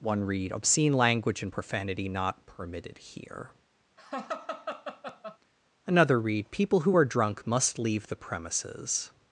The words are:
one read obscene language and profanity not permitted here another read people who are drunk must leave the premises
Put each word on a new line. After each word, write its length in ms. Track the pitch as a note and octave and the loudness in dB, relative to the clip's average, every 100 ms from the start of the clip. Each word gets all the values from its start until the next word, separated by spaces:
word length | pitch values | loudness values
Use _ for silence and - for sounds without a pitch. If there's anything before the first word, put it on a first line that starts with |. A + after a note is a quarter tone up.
one 220 | A2+ G#2 | 0 0
read 280 | G2 F#2+ F#2 | 0 -2 -2
obscene 420 | G#2 - - D3+ | -2 0 2 4
language 480 | C3+ A#2+ A#2 A2+ G#2+ | 6 4 4 0 -2
and 100 | G2+ | -6
profanity 580 | - - G#2+ G2 F#2+ F#2+ | -8 -6 -6 -4 -4 -4
not 380 | F#2+ F#2+ - | -2 -2 -4
permitted 540 | - - F2 E2+ - - | -18 -12 -10 -10 -12 -18
here 500 | - - - - - _ _ _ _ - - C4 - D#4+ - - - - - - C#4 - G#3+ - _ _ _ _ - | -16 -16 -14 -14 -14 _ _ _ _ -20 -12 -12 -8 -10 -8 -10 -10 -10 -14 -14 -16 -14 -18 -18 _ _ _ _ 2
another 320 | F3 D3+ B2 | 4 6 4
read 320 | A2 G#2+ - | 4 -2 -2
people 300 | - G3+ F#3+ | -2 2 4
who 160 | D#3 | 4
are 100 | F3+ | 6
drunk 400 | C3+ A#2+ G#2+ G2+ | 4 4 0 0
must 340 | - A#2+ - - | -2 0 0 0
leave 280 | A2+ G#2+ - | 0 0 -4
the 80 | |
premises 960 | - - F2+ E2 - - E2 - - - _ _ | -10 -8 -8 -6 -6 -6 -10 -6 -6 -6 _ _